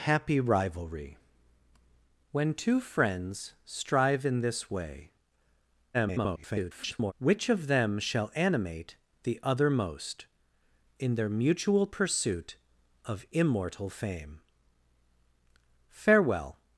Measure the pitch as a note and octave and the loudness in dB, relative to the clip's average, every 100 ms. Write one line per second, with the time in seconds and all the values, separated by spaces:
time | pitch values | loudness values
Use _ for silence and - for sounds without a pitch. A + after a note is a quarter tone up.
0 | - D3+ - C#3+ B2 G2 F#2+ E2+ E2 E2 | 2 0 2 2 4 4 2 -4 -8 -10
1 | C#2+ - _ _ _ _ _ _ _ _ | -10 -16 _ _ _ _ _ _ _ _
2 | _ _ _ C#3+ D3+ D3+ - B3+ B3 - | _ _ _ -2 0 0 0 0 0 2
3 | A2+ F#2 F#2 G2 - _ - - - C#3 | 2 2 -6 -8 -12 _ -16 -10 0 2
4 | C3 C#3 C#3 B2 A#2+ A2+ - G2 D#2+ C#2+ | 4 2 0 0 -2 -4 -6 -6 -6 -12
5 | D2 _ _ _ _ _ _ _ _ A#2+ | -18 _ _ _ _ _ _ _ _ -2
6 | G#2 F2+ G2+ E2 D#2 G#2 F2 - - - | 0 0 -2 -4 -4 -4 -4 -8 -10 -4
7 | G#2+ - C3+ G#3+ - G#3+ C#3+ C#3 A2 G#2 | -4 0 0 0 0 -2 2 2 2 0
8 | - A#2+ G#2 D3+ F#3+ D3+ F2+ E2 E2 - | -2 -2 -2 0 0 0 -2 -8 -12 -18
9 | _ _ - A#2 C3+ C3 D3 C3+ F#2 D2 | _ _ -6 -4 -2 2 4 4 0 -4
10 | - - - _ _ _ _ _ _ _ | -12 -14 -18 _ _ _ _ _ _ _
11 | B2+ A2+ G#2+ G#2+ C3 F3 - G3+ G3 - | -2 0 0 2 2 2 2 2 2 0
12 | F#3+ - B2 F2 - - _ _ _ _ | 0 0 0 -2 -6 -20 _ _ _ _
13 | - G2 - D#3+ E3 A2 F2+ - G2 - | -8 -8 -4 2 2 2 -2 -6 -10 -6
14 | G#2+ F2 D2 D2+ _ _ _ _ _ _ | -6 -6 -10 -18 _ _ _ _ _ _
15 | _ _ _ _ _ _ _ _ _ - | _ _ _ _ _ _ _ _ _ 0
16 | - G#3+ D#3 F2+ C#2 - _ | 6 6 6 2 -2 -14 _